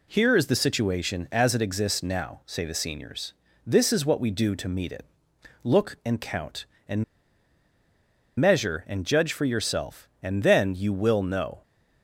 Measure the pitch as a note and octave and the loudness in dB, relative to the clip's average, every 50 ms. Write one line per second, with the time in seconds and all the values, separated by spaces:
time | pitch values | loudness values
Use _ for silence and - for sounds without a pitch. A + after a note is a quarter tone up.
0 | _ _ - G3+ A3+ B3 B3+ F#3+ C#3+ - C3 - - C#3 - - A2 F#2+ F#2 F2+ | _ _ 0 2 4 6 4 4 4 2 0 2 2 0 0 2 0 0 0 -2
1 | E2+ - G2+ F2+ F2 - - A2+ A#2+ B2 G#2+ A#2 A2+ G2 F#2 G2 G#2 G2+ - - | -4 -4 -4 -6 -6 -4 0 2 2 2 2 0 0 -2 0 -2 -2 -2 -2 -2
2 | - F2+ F#2 F2+ E2+ - - - _ - - - F2 D#2 D#2 - - E2 D2+ D2 | -2 -2 -4 -4 -4 -6 -12 -18 _ -10 -6 -6 -6 -4 -4 -6 -6 -6 -8 -10
3 | C2 A1+ - - - - _ _ _ _ _ _ _ A2+ C3 A3 B3 - A#3+ F#3+ | -12 -14 -12 -12 -12 -12 _ _ _ _ _ _ _ 2 4 4 4 4 0 0
4 | C#3 D3 D3+ - B2+ A2+ G2 F#2+ A2+ G#2+ G2 F2 - F#2 F2+ F#2 F#2 D#2 B1+ - | 2 0 0 2 0 -2 0 0 0 0 0 -2 -4 -4 -4 -4 -4 -6 -8 -12
5 | - _ _ _ _ _ _ _ _ - - _ - A#2+ C3+ G3 G#3 - - _ | -16 _ _ _ _ _ _ _ _ -20 -20 _ -2 2 2 2 2 0 -14 _
6 | _ A#2+ A#2 A2 - - - F2+ D#2 C2+ - - - _ _ _ _ - G#2 G#2+ | _ -4 -4 -4 -4 -6 -6 -6 -6 -8 -12 -14 -16 _ _ _ _ -6 -4 -4
7 | A2 _ _ _ _ _ _ _ _ _ _ _ _ _ _ _ _ _ _ _ | -4 _ _ _ _ _ _ _ _ _ _ _ _ _ _ _ _ _ _ _
8 | _ _ _ _ _ _ _ B2 D3+ G3 G3 C3+ G#2+ F#2+ D#2+ E2 - - G2+ G2 | _ _ _ _ _ _ _ 2 4 4 4 4 2 -2 -4 -6 -6 -6 -6 -6
9 | F2 - C#3 D3+ E3+ D#3 - - D3+ C3 A#2+ A2 - - - E2 C#2+ - - - | -2 2 2 2 2 0 -2 -2 -2 0 0 0 -2 -2 -2 -4 -4 -6 -12 -20
10 | - _ _ _ - F#2+ G2 G2+ G#2 F3+ G3+ D3+ G2+ F#2+ F#2+ F#2 G2+ G#2 G2+ F#2 | -20 _ _ _ -6 -4 -2 2 4 6 6 6 4 2 -2 -2 -2 -2 -2 2
11 | G#2 A2+ A2+ G#2 F#2+ F2+ F#2+ F#2+ D#2+ C2+ C2 - _ _ _ _ _ _ _ _ | 2 2 2 2 0 -2 -2 -2 -4 -6 -8 -14 _ _ _ _ _ _ _ _